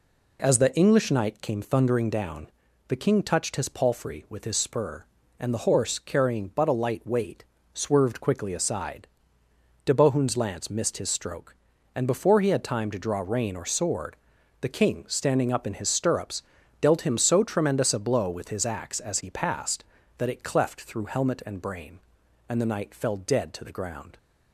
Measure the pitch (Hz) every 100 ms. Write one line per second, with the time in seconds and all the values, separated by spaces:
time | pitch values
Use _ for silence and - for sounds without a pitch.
0 | _ _ _ _ 135 123 131 160 196 220
1 | - 131 107 - - 104 - 135 127 123
2 | 113 107 92 80 80 _ _ _ _ 131
3 | - 208 - 165 - - 131 - 127 117
4 | - 76 - 101 113 101 - 123 95 73
5 | _ _ _ _ 123 113 - 151 110 -
6 | - 147 131 113 95 - 151 120 120 113
7 | 110 120 101 - - _ _ - - 143
8 | 131 - - 131 101 87 - 107 76 -
9 | - _ _ _ _ _ _ _ - 131
10 | 147 143 135 120 110 85 - 104 113 -
11 | 98 - 87 85 - _ _ _ _ 127
12 | 131 123 175 208 196 147 - 120 107 101
13 | 110 101 92 123 110 90 85 - 170 101
14 | 76 - _ _ _ _ - - 208 85
15 | - - 143 131 123 123 110 95 101 -
16 | 175 113 - - _ _ _ _ 143 160
17 | 156 113 - 175 226 - 151 135 127 113
18 | 107 123 92 87 87 104 117 107 78 -
19 | 104 98 92 - 175 78 - - - _
20 | _ - 123 120 - 165 117 - - 117
21 | 101 131 135 123 - 98 98 90 78 87
22 | _ _ _ _ - 117 113 104 - -
23 | 123 101 92 127 80 - - - 90 76
24 | - - _ _ _